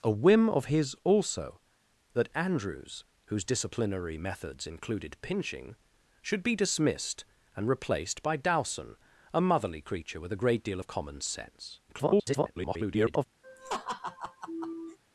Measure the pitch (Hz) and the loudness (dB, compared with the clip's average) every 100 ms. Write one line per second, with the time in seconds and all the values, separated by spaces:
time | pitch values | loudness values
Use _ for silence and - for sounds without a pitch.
0 | 117 107 156 220 226 - - 151 143 - | 2 6 8 8 6 4 2 2 2 -2
1 | - 208 - - 69 - _ _ _ _ | 4 4 4 -4 -6 -12 _ _ _ _
2 | _ 120 117 147 185 165 101 67 - - | _ 0 0 0 0 0 -2 -6 -10 -14
3 | - _ _ 104 - 123 104 - 110 95 | -16 _ _ -4 0 0 -2 -2 -2 -2
4 | 87 78 92 - 76 65 80 82 - 104 | -4 -4 -6 -6 -10 -10 -12 -10 -6 -6
5 | 73 - - 196 - 65 64 107 _ _ | -6 -12 -6 -4 -4 -8 -12 -18 _ _
6 | _ _ - 208 240 226 196 - 147 76 | _ _ -4 -2 0 0 0 4 2 2
7 | - - - _ _ - 107 135 - 85 | -6 -8 -12 _ _ -4 -2 0 0 -2
8 | 82 - 147 156 180 165 - - 58 - | 0 -4 -2 -2 2 2 0 -6 -10 -16
9 | _ _ - 165 180 160 107 80 - 92 | _ _ -2 2 4 4 2 -6 -6 -6
10 | - 82 87 98 120 113 - 92 - - | -6 -10 -6 0 2 2 0 -4 -4 -6
11 | 73 71 - - - _ - - _ - | -6 -8 -8 -8 -10 _ -18 -18 _ -2
12 | 143 202 - 143 - - - 85 101 107 | 4 4 4 0 0 0 -2 0 2 4
13 | 107 - 135 _ - - - - - - | 4 4 -2 _ -20 -18 -6 -4 -4 -6
14 | - - - - - 330 330 330 330 339 | -8 -8 -12 -10 -8 -6 -6 -8 -10 -14
15 | _ | _